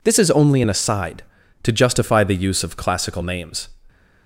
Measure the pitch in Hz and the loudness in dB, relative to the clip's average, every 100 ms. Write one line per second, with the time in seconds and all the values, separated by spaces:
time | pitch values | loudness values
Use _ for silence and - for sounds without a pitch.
0 | - 233 170 147 147 135 113 98 - 104 | 2 2 4 4 4 4 0 -2 -2 -4
1 | 85 - - _ _ _ - 113 127 - | -4 -10 -20 _ _ _ -4 2 2 2
2 | - 113 101 95 95 90 85 - - 90 | 2 2 2 0 0 -2 -6 -6 -4 -4
3 | - 90 87 90 82 - - - - _ | -4 -6 -6 -6 -8 -12 -14 -20 -20 _
4 | _ _ | _ _